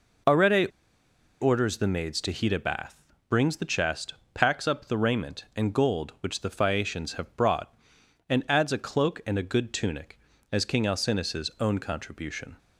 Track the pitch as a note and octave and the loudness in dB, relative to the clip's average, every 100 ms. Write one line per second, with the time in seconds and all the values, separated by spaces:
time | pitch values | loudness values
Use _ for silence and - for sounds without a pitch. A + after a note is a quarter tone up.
0 | _ _ - D3 G3 G3+ F3+ _ _ _ | _ _ 4 6 6 4 2 _ _ _
1 | _ _ _ _ C3+ B2 A#2 - G2+ F2+ | _ _ _ _ 2 4 2 2 0 0
2 | D#2+ D#2+ - E2+ A2 F#2 D2+ - - - | -2 -4 -6 -2 0 0 -2 -6 -10 -18
3 | _ _ _ A#2 D3 D#3 E3 - E2 D2+ | _ _ _ 2 2 0 -4 0 0 -2
4 | - - _ - B2+ D3 - C#3+ - A2+ | -10 -16 _ 2 2 4 -2 -4 -2 0
5 | A2+ A#2+ D2 D2+ - - G#2+ G#2+ C3+ F2 | 2 0 -4 -10 -10 -2 0 2 2 2
6 | D#2 - F#2+ - F#2+ - G2 G2+ G2+ F2+ | -4 -6 -6 -6 -8 0 0 2 -2 -6
7 | - - - - A#2 F2+ - _ _ _ | -6 -8 -10 0 0 2 -4 _ _ _
8 | _ _ _ B2+ C3 C#3+ D3+ B2+ - C#3+ | _ _ _ -2 2 0 2 -4 -2 0
9 | D3 - - G2+ F#2 A#2+ A#2 - G2+ D2 | 0 -2 -4 -4 0 -2 -2 -4 -4 -4
10 | - - _ _ _ G#2 - B2 G#2+ F#2 | -12 -20 _ _ _ -4 0 0 0 -2
11 | - G2+ E2+ E2 D#2 - A2 G2 - D#2 | -2 -2 -2 -6 -8 -4 -2 -2 -4 -8
12 | - F#2 D#2 - - - _ | -10 -10 -10 -10 -14 -18 _